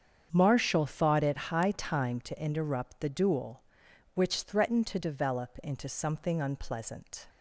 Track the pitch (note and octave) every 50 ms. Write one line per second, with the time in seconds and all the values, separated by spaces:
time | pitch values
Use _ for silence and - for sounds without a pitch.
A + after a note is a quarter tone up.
0 | _ _ _ _ _ _ E3 F3 F3+ G3+ A#3+ A#3+ - - - E3+ D3+ C#3 - -
1 | - D#3 D3+ D3+ D3 D3 D3 - - - E3+ E3 F3 G3+ G3+ - - - E3+ C#3+
2 | C3 B2 B2 B2 - - - - D3+ D#3 D3 D#3+ D#3 D3+ C#3 B2 B2 _ - _
3 | - D3 C#3 - F#3+ G3+ E3 B2+ B2 A2+ A#2+ - _ _ _ _ _ - - -
4 | _ _ _ - F#3 - - - - - - G#3 G3+ - A#3 A#3 A3 - - F#3
5 | - E3 C#3+ C3+ D3 C3+ B2+ B2 B2 - _ - - D3+ C#3 - - C3+ - -
6 | - D3+ D#3 D3+ - F3 E3 E3 C#3+ C#3 C#3 - - - B2+ A2+ A2 - A#2 -
7 | - _ - - - - _ _